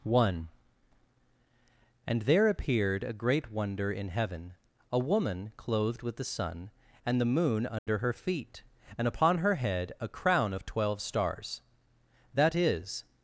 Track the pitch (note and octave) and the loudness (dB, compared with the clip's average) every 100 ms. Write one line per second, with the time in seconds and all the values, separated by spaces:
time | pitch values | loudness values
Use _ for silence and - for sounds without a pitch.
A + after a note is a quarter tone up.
0 | A2 A#2+ A2 E2+ E2 - _ _ _ _ | 4 4 4 2 -8 -14 _ _ _ _
1 | _ _ _ _ _ _ _ _ _ _ | _ _ _ _ _ _ _ _ _ _
2 | - A#2 G#2+ F3 A3 G3+ - A#2 G2 F#2+ | -2 0 4 6 4 2 2 2 4 2
3 | A#2 G#2+ A#2 D3 A#2 G#2+ G#2 G2 G2+ G2+ | -2 -2 0 0 0 -4 -2 -2 -2 -2
4 | G2+ F#2 G#2+ E2+ F2 F2 _ _ _ B2+ | -4 -2 -2 -4 -10 -16 _ _ _ -2
5 | C3 G#3+ C#3 F#2 G#2 - - A2 G#2+ A#2 | 2 0 0 -4 -8 -10 -2 0 0 -2
6 | A#2+ A2+ B2 - F2 E2 F#2+ _ _ - | -8 -6 -8 -4 -4 -6 -12 _ _ -8
7 | - B2 A#2+ C#3 E3 G#2+ A2+ A2 - G#2+ | -2 2 2 2 2 2 -2 -4 -2 -2
8 | B2 - - F3 - - - _ - - | -2 -4 -4 -6 -8 -18 -20 _ -16 -4
9 | A#2+ - E3 F3 G3 F3 A#2 F2+ F2+ - | -4 2 2 4 0 0 0 0 -2 -6
10 | A2+ - F#3 F3 G#2+ F#2+ - A2+ G#2 G2+ | -10 -2 2 2 2 -2 -4 -2 0 -2
11 | - A2+ F2+ F2 - - _ _ _ _ | -4 0 0 -2 -10 -14 _ _ _ _
12 | _ _ _ - D#3 D#3+ F3 E2+ F#2 - | _ _ _ 2 2 4 2 0 -4 -12
13 | - _ | -14 _